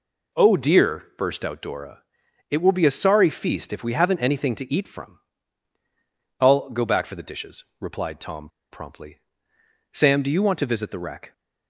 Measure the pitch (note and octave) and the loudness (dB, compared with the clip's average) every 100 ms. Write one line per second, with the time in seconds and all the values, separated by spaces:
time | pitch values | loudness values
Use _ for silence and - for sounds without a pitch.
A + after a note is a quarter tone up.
0 | _ _ _ - G#3 F#3 C3 F3 G#2 D#2+ | _ _ _ 4 4 4 4 4 4 0
1 | - - F#2 - E2+ D2+ E2+ C#2+ C#2+ G#1+ | -12 -6 -4 -4 -8 -8 -10 -10 -12 -18
2 | _ _ _ _ _ D3+ F#3 F#3 D#3 - | _ _ _ _ _ 2 2 4 2 4
3 | F#3+ G#3 F3 - F#3+ F2+ - G#2 A#2 B2+ | 4 4 4 0 -4 -4 -4 -6 -4 0
4 | F3+ F#3+ B2 C#3+ C3+ A2+ C3 E3 - - | 0 2 0 0 -2 -4 -4 -4 -4 -14
5 | - _ _ _ _ _ _ _ _ _ | -16 _ _ _ _ _ _ _ _ _
6 | _ _ _ _ C3 C#3 - A#2 A2 G2+ | _ _ _ _ 4 4 0 -6 0 -2
7 | E2+ F2 D#2+ D2+ - - _ _ F#2 - | -2 -12 -12 -12 -10 -12 _ _ -10 -6
8 | E2+ D#2+ - D#2 D#2 _ _ - D2 - | -8 -8 -12 -12 -14 _ _ -16 -14 -14
9 | D#2 - _ _ _ _ _ _ _ - | -18 -18 _ _ _ _ _ _ _ 0
10 | C#3+ C#3+ C#3 D#3+ G#3 F3+ B2+ A2+ G#2+ F#2 | 2 2 0 0 0 -2 -2 -2 -4 -8
11 | E2+ C#2 - _ _ _ | -8 -12 -18 _ _ _